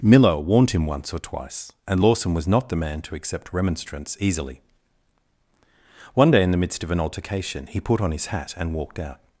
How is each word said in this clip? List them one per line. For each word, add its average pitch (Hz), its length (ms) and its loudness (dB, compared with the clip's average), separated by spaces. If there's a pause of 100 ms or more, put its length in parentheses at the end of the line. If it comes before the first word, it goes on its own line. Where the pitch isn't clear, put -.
Miller 107 340 8
warned 104 340 4
him 80 160 0
once 73 260 -8
or 85 60 -6
twice - 520 -12 (160)
and 95 140 0
Lawson 104 320 2
was 82 140 -2
not 117 220 2
the 87 60 -4
man 78 260 -6
to - 140 -12
accept - 380 -10
remonstrance 87 680 -6
easily. 80 420 -4 (1500)
One 143 180 6
day 113 120 6
in 92 100 4
the 90 60 2
midst 87 260 -4
of 82 80 -6
an 87 80 0
altercation 80 680 -6
he - 140 -6
put 110 200 0
on 90 120 0
his 76 140 -6
hat 78 300 -8
and 82 180 -4
walked 76 240 -8
out. 76 220 -10 (200)